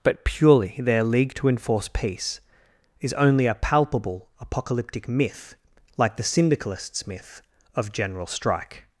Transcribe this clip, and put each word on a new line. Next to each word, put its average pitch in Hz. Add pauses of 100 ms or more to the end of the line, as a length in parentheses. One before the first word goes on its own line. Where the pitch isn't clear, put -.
But -
purely 139
their 120
League 123
to -
Enforce 117
Peace - (600)
is 131
only 139
a 110
palpable 113 (100)
apocalyptic -
myth, 120 (420)
like 113
the 113
syndicalists' -
myth - (340)
of 107
"general 95
strike." - (160)